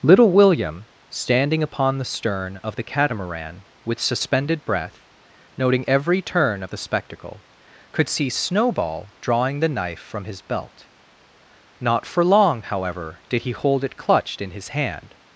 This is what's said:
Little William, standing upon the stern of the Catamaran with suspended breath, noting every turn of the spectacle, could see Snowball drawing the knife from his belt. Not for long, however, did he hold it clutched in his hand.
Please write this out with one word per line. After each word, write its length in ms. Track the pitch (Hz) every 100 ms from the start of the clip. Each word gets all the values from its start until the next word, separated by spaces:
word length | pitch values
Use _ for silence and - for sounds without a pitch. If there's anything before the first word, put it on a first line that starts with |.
Little 280 | 131 196 226
William, 560 | 185 202 147 87 80 107 _ _
standing 500 | - - 123 143 160
upon 380 | 156 - 135 135
the 60 |
stern 540 | 127 - 113 98 92 98
of 120 | 110
the 60 | 107
Catamaran 840 | - 147 143 110 90 82 78 90 - _
with 140 | 110 117
suspended 680 | - 123 - 131 143 160
breath, 380 | - 92 82 - _ _ _ - -
noting 320 | - 131 127 127
every 360 | 139 147 185
turn 400 | - 180 135 98
of 80 | 92
the 80 | -
spectacle, 680 | - 104 - 98 85 98 _ _ - - -
could 180 | - 147
see 220 | - 135
Snowball 800 | - - 185 247 165 85 80 98 _
drawing 380 | - 120 131 143
the 100 | 160
knife 300 | 123 87 82
from 260 | - 107
his 160 | 90 92
belt. 460 | - 110 - - - _ _ _ _ _ _ - _ _
Not 260 | 123 117 -
for 180 | -
long, 380 | 175 202 190 120
however, 600 | - 101 92 87 80 80 _
did 140 | 120
he 120 | 127
hold 300 | 117 139 139
it 140 | 131 -
clutched 420 | - 156 - -
in 120 | 98
his 180 | 95 -
hand. 460 | 143 127 80 - - _